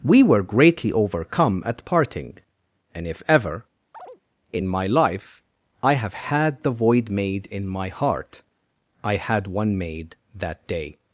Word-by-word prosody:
We 270 - +9
were 105 - +5
greatly 150 - +5
overcome 95 -3 0
at - - -6
parting, - - -1 0.6
and 85 0 -9
if 80 0 -8
ever, - - +2 0.9
in 95 +1 -3
my 95 0 -2
life, - - 0 0.4
I 135 +2 +6
have 110 -8 -3
had 150 -1 -1
the 145 - +1
void 115 -1 +2
made 100 0 -3
in 100 -1 -7
my 95 0 -5
heart, 95 - -4 0.6
I 105 -1 0
had 105 0 -2
one 100 +1 -2
made 80 -2 -9 0.2
that - - -9
day. - - -7
100 Hz, 145 wpm, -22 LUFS, 95-120 Hz, 0.9 s, We